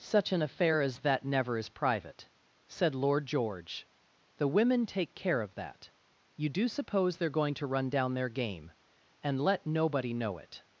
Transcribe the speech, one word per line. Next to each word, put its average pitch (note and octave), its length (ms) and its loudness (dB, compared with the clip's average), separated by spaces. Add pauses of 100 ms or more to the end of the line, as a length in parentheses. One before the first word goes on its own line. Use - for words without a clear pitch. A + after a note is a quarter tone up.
"Such - 280 2
an F3+ 100 2
affair D#3 400 2
as C3+ 180 0
that C#3 240 2
never B2+ 360 0
is A2 100 -6
private," - 580 -2 (380)
said D#3 300 0
Lord C#3 320 2
George. G#2+ 600 -4 (500)
"The D3 100 2
women A#3 400 4
take F#3 260 -4
care D3 280 0
of G#2 120 -6
that. - 380 -12 (440)
You D3 140 -2
do F3+ 180 0
suppose G3 500 0
they're E3 120 0
going D3 240 0
to C#3+ 140 -4
run C3 240 0
down C3 240 2
their B2+ 120 -2
game, G#2 440 -4 (500)
and C#3 180 0
let F3 280 0
nobody D3+ 440 0
know A2+ 280 -2
it." - 240 -18 (160)